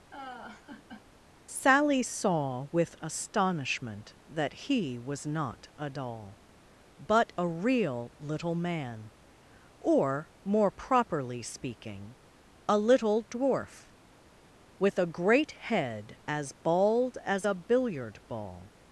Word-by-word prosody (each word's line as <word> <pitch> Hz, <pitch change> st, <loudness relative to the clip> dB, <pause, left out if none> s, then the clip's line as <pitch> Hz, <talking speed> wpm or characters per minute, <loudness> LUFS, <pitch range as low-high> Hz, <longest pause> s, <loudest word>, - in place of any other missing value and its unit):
Sally 275 Hz, -1 st, +5 dB
saw 145 Hz, -, -1 dB
with 170 Hz, 0 st, +1 dB
astonishment 150 Hz, -, -2 dB
that 145 Hz, -1 st, -3 dB, 0.2 s
he 165 Hz, -, 0 dB
was 140 Hz, +3 st, -7 dB
not 150 Hz, -10 st, -5 dB
a 150 Hz, -1 st, -5 dB
doll, 115 Hz, -7 st, -10 dB, 0.6 s
but 225 Hz, +1 st, +4 dB
a 175 Hz, -, +1 dB
real 170 Hz, -, 0 dB
little 155 Hz, +3 st, -4 dB
man, 140 Hz, -11 st, -5 dB, 0.7 s
or, 155 Hz, -, +2 dB
more 205 Hz, 0 st, +4 dB
properly 165 Hz, -, 0 dB
speaking, 110 Hz, -2 st, -10 dB, 0.5 s
a 205 Hz, +1 st, +5 dB
little 225 Hz, -1 st, +5 dB
dwarf, 250 Hz, +4 st, -2 dB, 0.9 s
with 195 Hz, 0 st, +2 dB
a 180 Hz, -, +3 dB
great 220 Hz, -, +4 dB
head 115 Hz, -, -4 dB
as 150 Hz, -2 st, -3 dB
bald 215 Hz, +9 st, +2 dB
as 195 Hz, +1 st, 0 dB
a 200 Hz, -1 st, +2 dB
billiard 175 Hz, -, -1 dB
ball. 100 Hz, -4 st, -11 dB
165 Hz, 100 wpm, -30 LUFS, -, 0.9 s, Sally